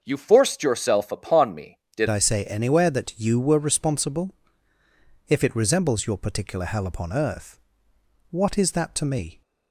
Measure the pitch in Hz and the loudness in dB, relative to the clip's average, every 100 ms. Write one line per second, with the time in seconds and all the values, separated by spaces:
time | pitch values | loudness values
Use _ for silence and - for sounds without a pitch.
0 | - 135 - 226 269 - 147 117 - 104 | -6 -8 6 6 6 0 -2 0 2 0
1 | - 101 - 165 123 76 71 _ _ - | 0 -12 2 4 4 -2 -16 _ _ -2
2 | 110 104 - 107 - 104 123 156 175 127 | 0 0 0 -2 -4 -4 0 2 2 0
3 | - - 110 120 131 151 147 - 156 147 | -6 -4 0 0 2 2 0 -2 -2 -2
4 | 151 143 190 _ _ _ _ _ _ _ | -4 -6 -8 _ _ _ _ _ _ _
5 | _ _ _ 147 131 113 107 180 165 107 | _ _ _ 0 2 0 0 2 0 -2
6 | - 98 107 - 98 95 87 107 95 - | -2 -4 -4 -6 -8 -8 -4 -4 -4 -6
7 | 85 120 143 117 - - _ _ _ _ | -6 -2 -4 -4 -14 -20 _ _ _ _
8 | _ _ _ 170 196 - 185 170 165 - | _ _ _ -2 0 2 0 0 -4 -4
9 | 147 131 82 - _ _ _ | -4 -4 -6 -16 _ _ _